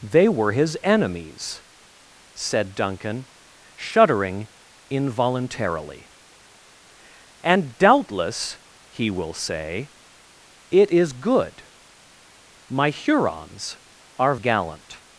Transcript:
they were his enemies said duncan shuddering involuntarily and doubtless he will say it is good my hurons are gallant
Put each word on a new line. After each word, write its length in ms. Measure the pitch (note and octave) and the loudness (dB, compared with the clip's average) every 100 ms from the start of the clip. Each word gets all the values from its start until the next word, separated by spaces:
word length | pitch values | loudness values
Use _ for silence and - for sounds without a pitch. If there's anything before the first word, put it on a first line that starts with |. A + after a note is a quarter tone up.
they 260 | G#2+ D#3 G#3 | 4 4 6
were 240 | C#3+ G#2+ | 4 2
his 260 | A2 D#3+ D#3 | 2 0 0
enemies 800 | F3+ G#3+ A#2+ F2 D#2+ - - - - - - - - - - | 2 2 2 -4 -12 -14 -12 -14 -18 -20 -20 -20 -20 -20 -20
said 400 | - - A#2 F#2+ | -10 -2 -2 -2
duncan 540 | G2 G2 F#2+ G#2+ A#2 C3 - - - - | -4 -4 -4 -8 -8 -12 -20 -20 -20 -20
shuddering 720 | - - A3 A3 A2 F#2+ G2 G#2+ - - - - | -16 -2 4 4 4 0 -4 -10 -16 -20 -20 -8
involuntarily 1200 | C3+ C#3 A#2 B2 B2+ B2+ - G2 E2 D2+ C2+ - - - - - - - - - - - - - - | -4 -2 0 0 0 -6 -4 -4 -4 -8 -16 -20 -20 -20 -20 -20 -20 -20 -20 -20 -20 -20 -20 -20 -6
and 340 | E3 F#3+ C#3+ - | 0 0 0 4
doubtless 840 | G3 C#4+ - G2 E2+ - - - - - - | 6 6 2 -4 -4 -4 -10 -12 -20 -20 -18
he 220 | - A2 | -4 -2
will 220 | F2+ D#2+ | -2 -6
say 560 | - - D#2+ D#2 F#2 C#3+ - - - - - - - - | -8 -8 -6 -6 -8 -10 -18 -20 -20 -20 -20 -20 -20 2
it 200 | F3+ G3+ | 4 6
is 220 | E3+ E3+ | 4 2
good 500 | B2+ F#3 B3+ E2+ - - - - - - - - - - - - | -2 0 0 0 -10 -20 -20 -20 -20 -20 -20 -20 -20 -20 -20 -8
my 200 | C3 D3 | 0 0
hurons 880 | C#3+ - D4 A2+ D#2+ D#2 G2 - - - - - - | 0 0 2 2 -2 -16 -14 -14 -14 -20 -20 -20 -2
are 180 | C3 B2+ | 0 2
gallant 640 | A#2+ A2 E2+ D#2 - - - | 2 0 0 -10 -18 -20 -20